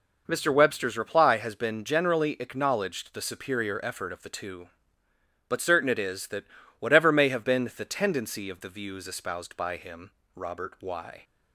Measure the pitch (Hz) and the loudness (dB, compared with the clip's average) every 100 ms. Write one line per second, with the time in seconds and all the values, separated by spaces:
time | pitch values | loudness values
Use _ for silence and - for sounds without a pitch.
0 | _ _ - 160 160 139 151 - 127 110 | _ _ -6 -2 2 6 6 4 -4 -4
1 | 110 165 151 110 113 104 117 110 104 151 | 2 6 6 6 -2 -4 -4 -4 -2 0
2 | 175 165 151 - 123 131 139 120 95 - | 2 2 0 -2 -8 -2 0 0 -2 -8
3 | - 101 - - - 127 107 98 120 - | -14 -10 -10 -10 -4 -2 -2 -4 -6 -8
4 | 92 90 - - 104 92 87 _ _ _ | -10 -10 -12 -12 -12 -12 -16 _ _ _
5 | _ _ _ _ _ 123 - 175 135 110 | _ _ _ _ _ -4 4 4 4 0
6 | 98 95 - 101 _ - - _ 117 151 | -2 -6 -8 -10 _ -20 -20 _ 6 8
7 | 160 151 139 127 107 127 120 - 107 - | 8 6 4 2 0 0 0 -6 -10 -2
8 | 202 147 110 - 98 87 95 92 101 95 | 0 0 -4 -8 -10 -10 -12 -10 -10 -10
9 | 92 - 95 87 87 - 87 85 90 85 | -10 -10 -6 -8 -10 -6 -6 -6 -10 -16
10 | 98 _ _ - 90 87 92 - 95 85 | -18 _ _ -10 -10 -8 -10 -10 -10 -8
11 | 85 - _ _ _ | -10 -18 _ _ _